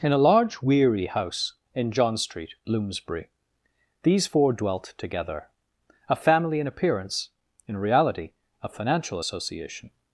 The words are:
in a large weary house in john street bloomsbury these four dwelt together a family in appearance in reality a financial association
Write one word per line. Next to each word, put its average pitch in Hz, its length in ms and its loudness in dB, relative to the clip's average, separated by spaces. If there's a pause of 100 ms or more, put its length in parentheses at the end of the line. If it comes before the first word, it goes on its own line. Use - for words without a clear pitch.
in 151 80 2
a 143 60 4
large 202 460 4
weary 131 420 4
house - 480 -4 (220)
in 120 160 -2
john 113 260 2
street - 380 -8 (100)
bloomsbury 98 640 -4 (720)
these 185 240 2
four 143 300 2
dwelt 95 440 -4
together 82 520 -8 (580)
a 135 80 2
family 160 440 2
in 143 80 -2
appearance 110 640 -2 (380)
in 104 100 -6
reality 107 520 2 (320)
a - 80 -8
financial 127 500 -2
association 85 760 -8 (220)